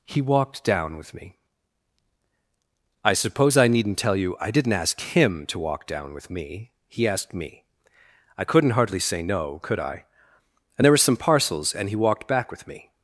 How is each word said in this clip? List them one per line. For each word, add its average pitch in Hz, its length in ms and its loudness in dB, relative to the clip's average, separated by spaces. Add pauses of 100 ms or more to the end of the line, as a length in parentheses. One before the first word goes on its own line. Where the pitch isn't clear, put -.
He - 160 -2
walked 135 420 0
down 80 340 0
with 76 160 -16
me. - 220 -18 (1700)
I 104 100 6
suppose 139 440 2
I 123 100 8
needn't 113 300 2
tell 104 180 0
you 92 240 -2
I - 120 -6
didn't 120 220 0
ask 85 260 -4
him 95 480 0
to - 120 -8
walk 78 280 -6
down 73 280 -10
with 71 160 -16
me. 90 420 -10 (160)
He 117 200 -2
asked - 260 -4
me. 82 300 -10 (720)
I 95 80 -6
couldn't 151 280 4
hardly 107 280 0
say 85 220 -4
no, 82 400 -4
could - 180 -4
I? 71 240 -8 (760)
And 139 80 6
there 143 100 8
were 147 40 6
some - 200 4
parcels 92 580 0
and 98 140 -6
he 104 60 -4
walked 107 320 0
back 127 260 -2
with - 160 -16
me." - 240 -18 (120)